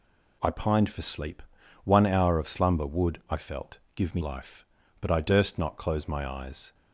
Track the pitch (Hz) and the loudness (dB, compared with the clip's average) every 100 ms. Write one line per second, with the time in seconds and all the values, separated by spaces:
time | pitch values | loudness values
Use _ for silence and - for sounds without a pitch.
0 | _ _ _ _ 82 - 107 107 104 - | _ _ _ _ -4 -2 0 2 2 -2
1 | - - 78 - - _ - - - 101 | -8 -6 -10 -12 -20 _ -20 -12 2 4
2 | 104 95 90 82 76 - 90 85 73 80 | 6 4 4 2 -2 0 2 2 -2 0
3 | 87 - _ 78 - 71 - - _ - | 0 -2 _ -8 -6 -10 -10 -20 _ -4
4 | 92 87 76 67 - - _ _ _ _ | -2 -2 -4 -8 -14 -20 _ _ _ _
5 | 82 82 76 98 98 - 78 - - 78 | 0 0 4 4 4 -2 -6 -4 -4 -4
6 | - 73 69 67 65 67 - _ _ | -4 -4 -4 -8 -12 -14 -16 _ _